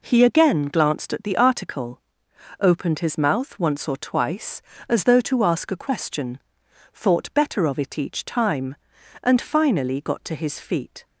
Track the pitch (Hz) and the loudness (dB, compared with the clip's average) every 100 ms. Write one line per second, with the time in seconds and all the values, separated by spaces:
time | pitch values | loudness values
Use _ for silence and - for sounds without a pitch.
0 | - 240 240 - 320 165 143 165 151 151 | 2 4 6 6 4 4 0 2 2 0
1 | - - - - 254 247 180 147 120 120 | -4 -6 -4 2 2 2 -8 -8 -8 -12
2 | _ _ _ _ - - 185 175 170 156 | _ _ _ _ -20 0 2 2 0 -2
3 | 165 - 147 202 269 - 165 143 - 135 | -2 0 0 0 -4 -2 -2 -2 -4 -6
4 | - 156 123 185 - - _ - - 233 | -4 -2 -2 -4 -12 -16 _ -20 -2 0
5 | - 247 - 254 196 170 - 175 - 131 | 4 4 4 0 2 0 -4 -8 -4 -6
6 | - - 127 131 _ _ _ _ _ _ | -4 -6 -6 -8 _ _ _ _ _ _
7 | 202 - - - 294 - 160 139 139 - | 0 0 0 -2 0 0 0 -2 -4 -6
8 | 139 - - - 220 143 131 143 _ _ | -6 -8 -6 -2 0 -2 -4 -10 _ _
9 | - - 254 254 - 311 311 175 127 135 | -20 -4 0 0 2 0 2 2 0 -4
10 | - 139 - 147 156 - - 160 - - | -4 -6 -6 -6 -6 -6 -4 -4 -4 -18
11 | _ _ | _ _